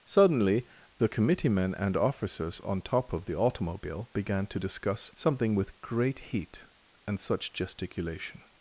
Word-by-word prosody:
Suddenly 125 - +6 0.3
the 110 -3 +4
committeemen 105 - +2
and 100 -2 -1
officers 105 -8 0
on 95 -1 -2
top 125 +1 0
of 85 +1 -3
the - - -4
automobile 105 -1 -1
began 100 -1 -1
to 100 - -5
discuss 95 0 -1
something 125 -9 +2
with 95 0 -2
great 125 +3 0
heat - - -6 0.4
and 100 -2 -2
such - - 0
gesticulation. 85 -2 -5
105 Hz, 140 wpm, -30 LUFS, 95-125 Hz, 0.4 s, Suddenly